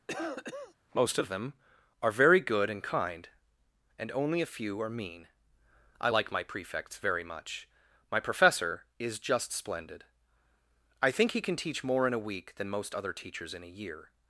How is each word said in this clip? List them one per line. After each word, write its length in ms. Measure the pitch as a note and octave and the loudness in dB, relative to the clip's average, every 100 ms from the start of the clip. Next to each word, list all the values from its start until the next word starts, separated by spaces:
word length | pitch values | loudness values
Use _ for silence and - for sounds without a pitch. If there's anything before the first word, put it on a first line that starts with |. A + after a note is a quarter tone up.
| - - E4 B3+ - C5+ B4 _ _ | -6 -4 -4 -6 -8 -10 -12 _ _
Most 240 | - B2 - | 2 2 2
of 100 | G2 | -2
them 260 | F#2 B2 - _ _ _ _ | -6 -6 -10 _ _ _ _
are 100 | A#2 | 0
very 280 | G#2+ C#3+ F#3 | 6 8 8
good 300 | F3+ G#2+ G#2 | 6 2 2
and 120 | G#2 | -2
kind, 460 | - D#3 F2+ E2 - _ _ _ _ _ _ - | -2 -2 -2 -6 -16 _ _ _ _ _ _ -10
and 120 | A2+ | -6
only 300 | C3+ D3 E3+ | -2 0 0
a 40 | D#3+ | -2
few 340 | - G#2+ G2+ | -4 -4 -4
are 80 | A2 | -4
mean. 380 | A#2 F#2+ E2+ E2 _ _ _ _ _ _ _ | -4 -8 -10 -20 _ _ _ _ _ _ _
I 100 | A#2+ | 4
like 240 | A2 G#2 | 4 2
my 120 | F#2 | -2
prefects 540 | F2+ G#2 F2 D#2 - - | -4 -8 -6 -8 -8 -2
very 260 | G2+ F2 | 0 0
much 440 | E2+ D#2+ - - - _ _ _ _ | -4 -10 -10 -12 -12 _ _ _ _
my 120 | A2 | -2
professor 640 | - - F3+ - F2 E2+ _ _ | -2 6 6 6 -4 -6 _ _
is 220 | A#2 G#2+ | -6 -4
just 320 | - A#2+ - | 0 0 0
splendid. 540 | - - E2+ D#2 D#2 - _ _ _ _ _ _ _ _ _ | -6 -6 -8 -8 -16 -18 _ _ _ _ _ _ _ _ _
I 100 | C3+ | 2
think 200 | C3 A3+ | 4 4
he 100 | A#3 | 4
can 160 | G3+ E3+ | -2 -2
teach 260 | E3 C#3 | -2 -4
more 240 | C3 C3 B2+ | 2 4 4
in 60 | |
a 120 | A#2+ G#2+ | 2 -2
week 300 | F#2+ - - | -6 -8 -8
than 140 | G2+ | -2
most 260 | G2+ G2 | -2 -2
other 180 | G#2 G2 | -4 -4
teachers 400 | F2 F#2 - E2 | -6 -10 -10 -10
in 120 | F2+ | -10
a 120 | F2 F#2 | -12 -10
year. 360 | G2+ D#2 D#2 _ | -8 -10 -16 _